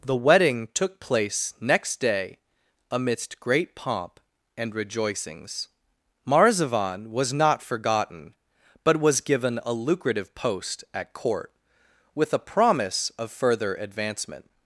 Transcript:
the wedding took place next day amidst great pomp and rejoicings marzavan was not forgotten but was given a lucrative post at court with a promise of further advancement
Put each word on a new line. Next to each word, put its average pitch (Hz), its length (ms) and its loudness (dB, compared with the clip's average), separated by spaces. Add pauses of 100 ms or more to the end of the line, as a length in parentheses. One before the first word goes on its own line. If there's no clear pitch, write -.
the 131 120 0
wedding 127 580 6
took 190 260 -4
place - 640 -2
next 143 380 0
day 98 400 -2 (500)
amidst 123 500 -4
great 135 360 0
pomp 98 440 -6 (380)
and 117 160 -6
rejoicings 107 920 -6 (600)
marzavan 123 840 2
was 120 220 -2
not 147 300 2
forgotten 110 720 -4 (500)
but 156 160 4
was 151 220 4
given 123 420 0
a 120 100 -4
lucrative 117 600 -2
post - 580 -6
at - 220 -8
court - 400 -4 (640)
with 151 180 0
a 139 60 0
promise 175 800 2
of 117 120 -8
further 110 440 0
advancement 101 760 -8 (140)